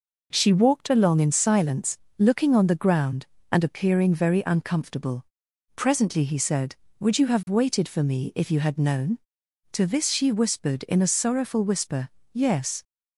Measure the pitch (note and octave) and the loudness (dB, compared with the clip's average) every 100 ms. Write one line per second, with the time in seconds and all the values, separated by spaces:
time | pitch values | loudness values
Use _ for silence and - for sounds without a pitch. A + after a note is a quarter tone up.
0 | _ _ _ - G#3 F3+ A#3+ C#4+ - B3 | _ _ _ 0 2 4 4 2 0 2
1 | F#3+ D#3+ D3+ - - G#3+ D3+ C3+ - - | 4 4 2 0 2 2 0 -4 -6 -10
2 | - - G#3 B3 D4+ A#3+ F#3 E3+ - E3+ | -16 0 2 2 2 4 4 2 2 2
3 | C3+ B2+ - - _ F3 E3 - G3 F#3 | 0 -4 -10 -20 _ -2 -2 -2 0 2
4 | F#3 E3 E3+ F#3 - E3+ - E3+ - C#3 | 2 2 2 0 0 -2 0 -4 -4 -8
5 | C3+ B2+ - _ _ _ _ - B3+ C#4 | -6 -6 -10 _ _ _ _ -4 -2 0
6 | G3+ E3 C#3+ D3 - C#3+ C3+ - - _ | 0 0 -2 -2 -2 -2 -4 -10 -20 _
7 | G#3+ A3+ C4+ A#3 F#3 G#3 C4 - E3 - | -2 0 2 0 0 0 0 -2 -2 -2
8 | C#3+ C3 C3 - E3 D3+ D3+ D3+ C#3+ C#3 | -2 -2 -4 -4 -2 0 0 0 0 0
9 | C#3 A#3 _ _ _ _ _ - F3+ C4+ | -2 -4 _ _ _ _ _ -4 -2 0
10 | - - C#4 G#3+ A3+ - D3 C3+ - F#3 | -2 0 0 0 -2 -2 -4 -4 -2 0
11 | F#3 - A#3 B3+ B3+ A3+ G3+ F#3+ - C3+ | 0 0 -2 -2 -2 -2 -2 -2 -4 -6
12 | C3 - _ A#3 C4+ D#3 C3 - _ _ | -6 -14 _ -2 0 0 -4 -10 _ _
13 | _ | _